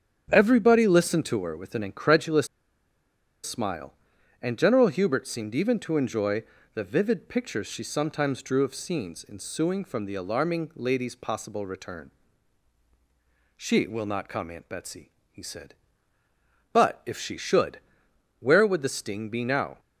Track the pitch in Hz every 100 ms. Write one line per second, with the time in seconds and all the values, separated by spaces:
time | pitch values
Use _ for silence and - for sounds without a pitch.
0 | _ _ - 190 214 254 233 233 220 175
1 | 170 165 147 107 87 80 95 117 101 -
2 | - 156 - 156 - _ _ _ _ _
3 | _ _ _ _ - - 104 82 69 _
4 | _ _ _ _ 123 117 175 262 233 -
5 | 196 131 - - 107 120 202 233 - 156
6 | 123 113 101 104 - _ _ - 95 131
7 | 208 214 - 247 247 - 95 - 107 -
8 | 151 - 143 127 - 131 135 - - 170
9 | 90 82 - 104 - - 165 190 180 120
10 | 98 98 92 117 165 170 156 - 120 131
11 | 123 - - 110 - 104 98 95 - 87
12 | 71 _ _ _ _ _ _ _ _ _
13 | _ _ _ _ _ _ - 233 95 110
14 | 104 101 - 113 82 85 - 92 - 90
15 | 73 _ _ - - - 71 - _ _
16 | _ _ _ _ _ _ _ 226 214 -
17 | - 107 - 92 - 185 80 - _ _
18 | _ _ _ _ 113 175 214 180 139 -
19 | - 101 110 117 120 135 80 64 _ _